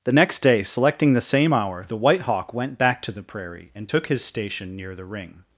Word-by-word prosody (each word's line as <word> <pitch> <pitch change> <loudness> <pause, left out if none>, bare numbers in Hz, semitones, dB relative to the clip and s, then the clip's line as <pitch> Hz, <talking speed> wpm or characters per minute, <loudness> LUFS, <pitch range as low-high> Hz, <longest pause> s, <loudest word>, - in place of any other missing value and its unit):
The 125 - -2
next 160 +7 +4
day, 125 - +4
selecting 140 +7 +2
the 120 - +2
same 145 +5 +2
hour, 95 -7 -2
the 115 - -7
White 150 - +3
Hawk 95 - -4
went 130 +2 -6
back 125 -1 +2
to - - -6
the 105 - -14
prairie, 85 -4 -14
and 105 +1 -13
took 155 +10 -2
his 140 -6 -2
station 100 -3 -7
near 95 -1 -12
the 95 0 -15
ring. 90 -4 -14
110 Hz, 235 wpm, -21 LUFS, 95-135 Hz, -, next